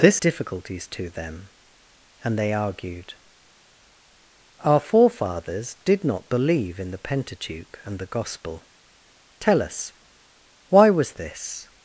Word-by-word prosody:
This 180 +5 +9
difficulties 95 - -3
to 90 -2 -8
them, 80 +3 -12 0.7
and 115 -2 -1
they 105 -1 0
argued:' 90 -4 -5 1.5
Our 150 -1 +6
forefathers 120 - +2
did 195 0 +3
not 145 - -2
believe 125 - 0
in 90 -1 -7
the 95 - -10
Pentateuch 110 - -7
and 100 -1 -9
the 95 - -8
Gospel: - - -7 0.7
tell - - +4
us, - - -6 0.8
why 205 +3 +10
was 150 - +1
this?' - - -9
105 Hz, 115 wpm, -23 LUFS, 90-155 Hz, 1.5 s, why